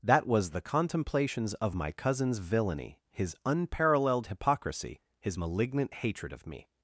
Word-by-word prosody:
That 150 - +7
was 110 -7 +3
the 90 +3 -5
contemplations 140 - 0
of 110 -4 -2
my 75 -4 -3
cousin's 130 -2 0
villainy, 95 -4 -2
his 90 -4 -4
unparalleled 140 -5 +3
hypocrisy, 140 +8 -1 0.2
his 95 -3 -4
malignant 115 +11 -1
hatred 115 -6 -4
of - - -15
me. - - -13
120 Hz, 140 wpm, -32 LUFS, 95-140 Hz, 0.2 s, That